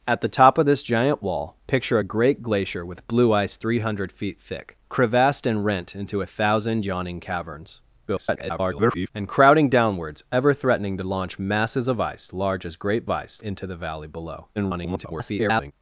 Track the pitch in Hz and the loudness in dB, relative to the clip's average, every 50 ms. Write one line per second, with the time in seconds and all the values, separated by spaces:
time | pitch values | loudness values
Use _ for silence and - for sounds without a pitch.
0 | _ - 120 - - 107 - - 131 131 - - 151 143 143 135 - - 117 113 | _ -2 -2 0 0 -4 4 8 6 8 8 6 2 2 2 0 0 0 0 2
1 | 123 143 147 - 101 95 85 76 76 - _ _ _ - - 131 - - 127 110 | 2 2 0 0 -2 -4 -4 -4 -6 -8 _ _ _ -2 -2 -2 0 2 0 0
2 | 101 95 110 107 117 135 139 - 117 117 107 101 95 - - 95 85 90 87 - | 0 0 0 2 2 2 2 0 -2 0 0 0 0 -2 -6 -8 -8 -8 -12 -12
3 | - - 117 120 123 117 107 104 101 95 - - - 113 117 117 107 113 107 98 | -8 0 4 4 6 6 6 4 2 0 -4 -6 -2 -2 -2 0 0 -2 -2 -4
4 | 98 87 - - 107 98 - _ _ - 92 80 - - - _ _ _ - - | -4 -6 -6 -6 -6 -6 -6 _ _ -12 -10 -10 -10 -16 -20 _ _ _ 2 2
5 | 127 110 117 123 127 139 143 - - 127 110 104 101 104 101 92 - - - 98 | 2 4 6 6 6 4 4 2 0 0 0 2 2 0 0 0 -4 -8 -10 -8
6 | 101 98 104 98 92 - - - 107 104 107 110 107 113 113 113 101 98 92 90 | -8 -4 -4 -4 -4 -4 -2 0 2 2 2 2 2 0 -2 -2 -2 -2 -2 -4
7 | 90 90 87 85 - - 90 87 85 82 76 76 82 - - - _ _ _ _ | -4 -6 -8 -8 -6 -6 -6 -6 -6 -8 -12 -14 -14 -16 -18 -20 _ _ _ _
8 | _ - 101 92 - - 95 - - 95 85 - 95 92 92 - 104 120 - 90 | _ -6 -6 -4 -2 -4 -4 -4 -4 -8 -4 -2 -2 -2 0 2 0 0 2 0
9 | 92 - _ 104 98 90 - - 135 139 147 143 151 131 127 123 117 110 98 87 | -6 -6 _ -8 -8 -4 4 6 6 8 8 6 4 4 4 4 4 4 0 -2
10 | 82 76 76 - - _ - 127 131 143 139 - - 127 117 82 101 98 95 90 | -6 -8 -10 -12 -10 _ -2 2 2 2 2 2 2 0 2 2 0 -4 -4 -4
11 | 95 92 95 95 92 90 - - 98 98 104 107 110 117 - 135 120 131 127 104 | -4 -4 -2 -4 -4 -6 -6 -6 -2 -2 0 0 0 0 -2 -2 0 0 0 0
12 | 90 76 67 - - - - 92 95 95 95 90 - 87 82 _ - 101 107 113 | -2 -4 -4 -8 -14 -10 -6 -2 0 0 -2 -2 -4 -10 -10 _ -2 -2 -2 -2
13 | - - 90 78 - - - - - 107 95 - 101 92 92 82 85 80 80 78 | 0 -2 -4 -4 -4 -10 -14 -12 -8 -8 -8 -8 -8 -10 -8 -8 -8 -8 -8 -8
14 | 78 78 78 82 82 82 73 - - _ _ 107 101 95 92 90 85 87 90 - | -10 -10 -10 -10 -10 -10 -12 -14 -16 _ _ -2 -2 -2 -2 -4 -4 -4 -6 -6
15 | - - 170 156 - - 104 - 226 - - - - 143 _ _ | -6 -8 -8 -8 -6 -4 -2 -2 0 2 0 0 -2 -6 _ _